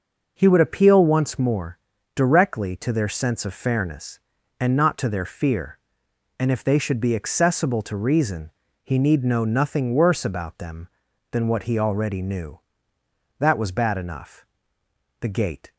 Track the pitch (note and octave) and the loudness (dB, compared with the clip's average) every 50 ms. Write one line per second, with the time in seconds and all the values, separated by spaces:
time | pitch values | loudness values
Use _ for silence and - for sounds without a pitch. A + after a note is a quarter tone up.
0 | _ _ _ _ _ _ _ _ F#3+ G3 F3+ E3+ D#3+ - - - G3 G3 G3 G3 | _ _ _ _ _ _ _ _ 4 6 6 6 4 2 2 4 6 8 8 8
1 | F3+ D#3 D3+ D#3 D3+ - - - B2+ B2 A2+ G2 F2 E2 E2+ _ _ _ _ _ | 6 6 4 2 0 -2 -2 -2 -2 0 0 -2 -4 -8 -12 _ _ _ _ _
2 | _ _ _ - C3+ B2+ C#3+ E3+ G3 - - - G2+ F#2 F#2 - - B2+ A2 A2+ | _ _ _ 0 2 4 6 4 4 2 -2 -6 -4 -4 -6 -6 -4 -4 -2 0
3 | G#2+ G2+ - - - B2 A#2 - - G2+ - - - B2+ A#2+ A2+ F#2+ E2+ D2 D2 | -2 -2 -2 -2 -2 -2 -2 -4 -6 -8 -8 -6 -4 -2 -2 -2 -2 -4 -8 -12
4 | - - - _ _ _ _ _ _ _ _ _ B2+ B2 B2+ C3+ D3+ D#3 - - | -14 -16 -18 _ _ _ _ _ _ _ _ _ -2 0 2 2 2 0 0 -2
5 | - A#2 G#2 F#2+ F2+ - - - - C#3 A#2+ F#2 D2 C2+ - _ _ _ _ _ | -4 -2 -2 -2 -4 -6 -6 -2 0 0 0 0 -4 -8 -14 _ _ _ _ _
6 | _ _ _ _ _ _ _ - C3 C3 C3 A#2 - C#3 C#3 D3+ - - C#3 A#2 | _ _ _ _ _ _ _ -4 0 0 0 0 0 0 0 0 0 -2 -2 0
7 | A2 A#2+ A#2 G#2 - - - - F3 F3 E3+ - - C3+ A#2+ A2 G#2 - G#2+ G2 | 0 0 -2 -2 -4 -4 0 2 2 2 2 0 -2 -2 -2 -4 -4 -4 -6 -4
8 | G#2 B2+ D3+ E3 D3 G2+ F#2 D#2+ D#2 D#2 _ _ _ _ _ _ _ _ C3+ C3 | -2 0 0 0 0 0 -4 -8 -10 -12 _ _ _ _ _ _ _ _ 0 0
9 | C3+ D3 D#3 C#3 B2 B2 A#2+ A#2 A2+ A2 A2+ C3 C#3+ - - D3+ C3 A#2+ A#2 C#3 | 2 2 2 2 2 0 0 0 0 0 0 0 -2 -2 -2 -4 -2 0 2 2
10 | E3 F3+ D#3+ - - A2 F2+ F2+ E2+ D#2+ - - F2 E2+ D#2+ D#2+ E2 - _ _ | 2 2 2 0 -4 -6 -6 -6 -8 -10 -10 -10 -10 -10 -10 -12 -14 -16 _ _
11 | _ _ _ _ _ _ - A#2+ A#2 A2+ A2+ G#2+ - A#2 A#2 G#2+ G#2+ A2 G2 G#2 | _ _ _ _ _ _ -4 -2 0 0 -2 -2 -2 -2 -2 0 0 0 0 -2
12 | A2 G#2+ G2 F#2 F#2 F#2+ G2 F#2 E2 D2 - - _ _ _ _ _ _ _ _ | -2 -2 -4 -4 -4 -4 -4 -6 -6 -10 -14 -18 _ _ _ _ _ _ _ _
13 | _ _ _ _ _ _ _ _ C#3 D#3 D#3 F#2 A2 F#2+ F2+ A#2+ A#2 A2 G2+ F#2+ | _ _ _ _ _ _ _ _ 0 0 2 0 -2 -4 -2 -2 -2 0 -2 -2
14 | F2+ F2 D#2+ C#2 - - - - _ _ _ _ _ _ _ _ _ _ _ _ | -4 -6 -8 -10 -12 -16 -20 -20 _ _ _ _ _ _ _ _ _ _ _ _
15 | _ _ _ _ - A2+ F#2+ A#2+ G#2+ F2+ D2 - - - _ | _ _ _ _ -8 -4 -2 -2 -2 -2 -4 -8 -16 -20 _